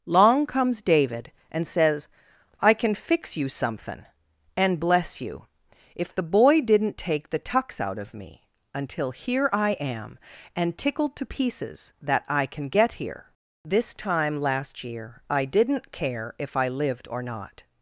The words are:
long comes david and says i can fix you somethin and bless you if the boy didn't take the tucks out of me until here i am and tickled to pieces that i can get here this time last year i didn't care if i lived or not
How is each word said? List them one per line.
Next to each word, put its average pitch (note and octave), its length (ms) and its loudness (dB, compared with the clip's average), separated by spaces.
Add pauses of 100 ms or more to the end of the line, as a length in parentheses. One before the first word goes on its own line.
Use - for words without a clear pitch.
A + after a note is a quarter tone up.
long A3 400 6
comes B3+ 360 0
david C3 500 2 (200)
and D#3+ 160 -2
says D#3 400 2 (520)
i G#3+ 160 6
can G#3+ 200 0
fix - 420 -2
you C#3 120 -2
somethin - 580 -4 (500)
and F#3+ 220 2
bless F3 420 2
you F2+ 260 -8 (480)
if - 180 -4
the F#3 100 -2
boy A#3 380 6
didn't G#3+ 360 2
take D3+ 320 -4
the A#3 100 -2
tucks - 400 -2
out G2 200 -2
of G2+ 140 -10
me G2 360 -16 (240)
until C#3 380 -4
here C4 400 -2
i G#3 200 0
am A#2 460 -6 (380)
and E3+ 220 0
tickled C#4+ 380 -2
to B3+ 100 -6
pieces - 760 -4
that C#3 260 0
i C#3+ 180 0
can C#3+ 220 -8
get G#3+ 260 2
here - 380 -10 (320)
this G3 300 0
time D3+ 460 -2
last C#3 440 -2
year A#2 460 -12
i C#3 160 0
didn't A#3 460 0
care A#2 460 -6
if C#3+ 180 -6
i C3 120 2
lived C3 420 -4
or B2 120 -6
not A2+ 420 -10 (180)